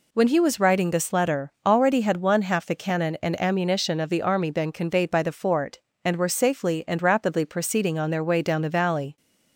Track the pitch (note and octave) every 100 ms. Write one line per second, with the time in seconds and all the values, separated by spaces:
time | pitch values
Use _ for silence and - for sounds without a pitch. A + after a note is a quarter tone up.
0 | _ A3 A#3 D#4 E4+ A3+ F#3+ F#3+ F3 E3+
1 | - F3+ F3 C#3+ C#3 _ G3 A3+ C4+ C4
2 | G#3+ F3+ F#3+ G#3+ F#3+ F3 - E3 - F3+
3 | E3 E3 E3+ E3 F#3 F#3+ F3+ F#3+ - D#3+
4 | D#3 E3+ - F#3+ D#3+ D3+ D#3+ - E3+ F#3
5 | F3 E3 D#3+ - F#3+ D#3+ C#3 - _ _
6 | F3+ F3 F3+ - B3 C4+ F3+ D#3+ - E3+
7 | F3+ G#3+ F#3 E3 D3+ F3 E3 A3 F#3+ D#3+
8 | D#3 D#3+ D#3+ E3+ D#3+ D#3 D#3 F3 F3 D#3+
9 | C#3 - _ _ _